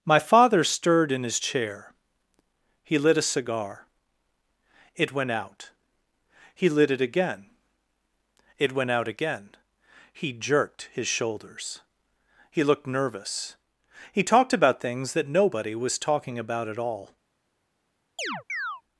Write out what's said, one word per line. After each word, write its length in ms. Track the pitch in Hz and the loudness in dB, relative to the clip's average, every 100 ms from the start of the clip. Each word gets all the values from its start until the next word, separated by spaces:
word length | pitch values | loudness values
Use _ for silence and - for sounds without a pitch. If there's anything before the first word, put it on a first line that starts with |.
My 120 | - 151 | 4 2
father 460 | - 226 247 190 | 6 6 8 4
stirred 480 | 143 - 175 165 156 | 2 0 2 2 2
in 120 | 131 | -2
his 160 | 120 - | -4 -6
chair. 560 | - 135 110 101 - _ _ _ _ _ _ _ _ _ | -4 -4 -4 -8 -16 _ _ _ _ _ _ _ _ _
He 140 | _ 151 | _ 2
lit 200 | 151 156 | 4 4
a 60 | |
cigar. 640 | - 147 120 113 101 104 _ _ _ _ _ _ _ _ _ _ _ | 2 -2 -2 -4 -6 -12 _ _ _ _ _ _ _ _ _ _ _
It 180 | - 151 | -4 -2
went 180 | 139 131 | -2 -2
out. 400 | 113 98 _ - _ _ _ _ _ _ _ - | -4 -6 _ -20 _ _ _ _ _ _ _ -20
He 140 | - 180 | 0 2
lit 220 | 147 147 | 4 4
it 100 | 131 | 2
again. 460 | 131 175 180 98 98 _ _ _ _ _ _ _ _ _ _ _ | 0 0 -2 -6 -14 _ _ _ _ _ _ _ _ _ _ _
It 160 | 139 | -2
went 180 | 131 123 | 0 0
out 180 | 120 113 | -2 -2
again. 420 | 104 156 120 101 _ _ _ _ - _ | -4 -6 -6 -12 _ _ _ _ -20 _
He 180 | - 151 | -10 -8
jerked 560 | 117 110 143 107 - - | -8 0 0 0 -6 -12
his 140 | - 107 | -8 -4
shoulders. 720 | - 117 107 - 76 - - _ _ _ _ _ _ _ | -4 -4 -6 -12 -14 -14 -14 _ _ _ _ _ _ _
He 140 | - | 0
looked 240 | 143 143 131 | 2 2 0
nervous. 680 | 131 135 98 98 - - - _ _ _ - - | -2 -2 -6 -10 -10 -12 -16 _ _ _ -20 -6
He 100 | - | -4
talked 300 | 185 226 254 | 4 4 4
about 280 | 214 143 120 | 4 4 2
things 320 | 127 123 131 | -6 -6 -4
that 160 | 165 143 | -4 0
nobody 460 | 160 202 110 107 | 2 2 0 -6
was 240 | 110 123 - | -6 -4 -4
talking 400 | - 147 135 120 | -2 -2 -4 -10
about 300 | 110 117 110 | -6 -6 -6
at 100 | 107 | -6
all. 320 | 120 107 95 _ _ _ _ _ _ _ _ _ _ - - - - - 1077 1077 _ | -6 -6 -14 _ _ _ _ _ _ _ _ _ _ -10 -8 -8 -10 -10 -8 -10 _